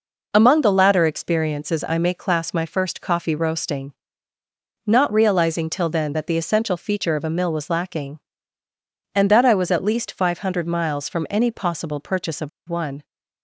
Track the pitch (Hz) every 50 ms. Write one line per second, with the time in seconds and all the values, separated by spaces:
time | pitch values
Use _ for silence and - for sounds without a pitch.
0 | _ _ _ _ _ _ - 214 220 240 294 320 277 214 190 196 190 196 196 185
1 | 165 160 151 - - - 165 160 156 156 151 147 147 - 170 151 - - 165 165
2 | 170 175 180 _ - - 175 165 165 - - 170 160 - - 190 185 180 - -
3 | - - 175 170 - 175 151 151 165 160 160 - - - 147 139 135 135 _ _
4 | _ _ _ _ _ _ _ _ _ _ _ _ _ _ _ _ _ 208 214 240
5 | 285 - 208 214 220 214 190 180 165 165 160 170 160 160 - - 180 160 156 160
6 | 156 147 143 156 151 - 165 165 160 - 214 220 226 - 180 - _ - 208 202
7 | - 175 156 147 151 160 160 170 180 175 156 156 147 - 170 165 180 - - 160
8 | 143 139 147 151 _ _ _ _ _ _ _ _ _ _ _ _ _ _ _ _
9 | _ _ _ 202 196 190 208 233 254 254 214 185 185 - 185 - - 208 220 240
10 | - - - _ 190 175 175 - - 190 180 180 160 170 170 170 165 160 147 143
11 | 143 - - 170 160 - 196 214 240 240 220 - - 175 165 - - 156 151 147
12 | _ - 190 185 - - 151 - 156 147 _ _ _ 165 170 170 170 170 170 160
13 | _ _ _ _ _ _ _ _